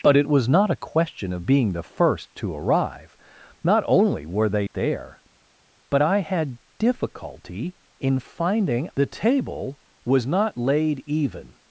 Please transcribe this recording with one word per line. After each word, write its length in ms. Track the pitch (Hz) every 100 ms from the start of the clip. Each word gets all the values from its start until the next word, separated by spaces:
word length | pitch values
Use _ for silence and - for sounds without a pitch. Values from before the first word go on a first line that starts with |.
But 140 | 151 139
it 100 | 143
was 220 | 147 117
not 220 | 160 208
a 160 | - -
question 440 | 160 165 - 92
of 160 | 90 95
being 280 | 139 113
the 100 | 85
first 500 | - - 170 87 - -
to 200 | 98 76
arrive. 600 | 87 165 110 - 80 _ - - - -
Not 200 | 160 214 -
only 400 | 139 214 110 76
were 220 | 95 107
they 220 | 104 101
there, 500 | 95 120 107 64 - _ _ _ _ _ _ _
but 120 | 139
I 180 | 151 202
had 400 | 175 180 151 120 _ _
difficulty 1000 | 226 247 - - 76 65 - 87 175 - _ _
in 200 | 135 131
finding. 680 | - - 170 220 180 120 160
The 100 | -
table 760 | 139 - 226 277 120 73 104 147 _ _
was 220 | 117 135
not 320 | 117 180 214 -
laid 460 | 123 147 156 139
even. 480 | 147 156 139 76 65 - _